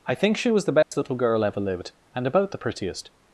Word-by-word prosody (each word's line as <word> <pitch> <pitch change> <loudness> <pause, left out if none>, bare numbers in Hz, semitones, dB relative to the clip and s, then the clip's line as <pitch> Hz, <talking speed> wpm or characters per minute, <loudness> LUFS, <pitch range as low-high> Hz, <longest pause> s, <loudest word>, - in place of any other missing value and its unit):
I 130 - 0
think 200 - +3
she 230 +3 +1
was 210 -5 +3
the - - +1
best 155 -1 +3
little 140 -2 -2
girl 115 -3 +2
ever 100 0 -2
lived, 95 -2 -5 0.2
and 125 +1 -3
about 190 +8 +2
the - - -9
prettiest. - - -7
130 Hz, 250 wpm, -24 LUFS, -, 0.2 s, think